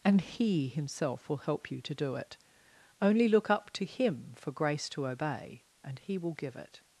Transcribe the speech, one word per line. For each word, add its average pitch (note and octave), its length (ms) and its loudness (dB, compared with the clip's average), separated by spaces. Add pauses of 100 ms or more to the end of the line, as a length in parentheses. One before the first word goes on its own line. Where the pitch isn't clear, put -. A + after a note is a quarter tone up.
And G3+ 180 8
He F3+ 460 2
Himself C3+ 600 -4
will D3 80 0
help - 340 -4
you C3 100 -6
to - 140 -8
do C3+ 200 -4
it; - 220 -10 (640)
only G#3+ 260 6
look G#3 220 4
up - 220 2
to - 140 -4
Him E3+ 500 -2
for - 160 -8
grace D3 380 -2
to C#3 180 -4
obey, B2+ 560 -6 (200)
and C3+ 160 -12
He G3 180 -6
will E3+ 160 -4
give C3+ 220 -8
it. - 260 -16 (200)